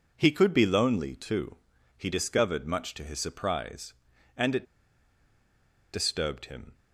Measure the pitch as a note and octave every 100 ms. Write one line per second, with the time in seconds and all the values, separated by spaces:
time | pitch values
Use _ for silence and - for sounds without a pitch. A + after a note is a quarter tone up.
0 | _ _ D#3 D3 F#3+ D#3 G2+ F#2+ B2+ G#2
1 | C#2 B1+ - G#2+ B1+ - _ _ _ _
2 | F#2+ F2 - B2 A2 D#2 C#2+ F2 - -
3 | D2 D2+ E2 - G2 E2 A1+ - - _
4 | _ _ _ - B2+ C3 - _ _ _
5 | _ _ _ _ _ _ _ _ _ F#2
6 | - - D#2 C2 - C2 - - _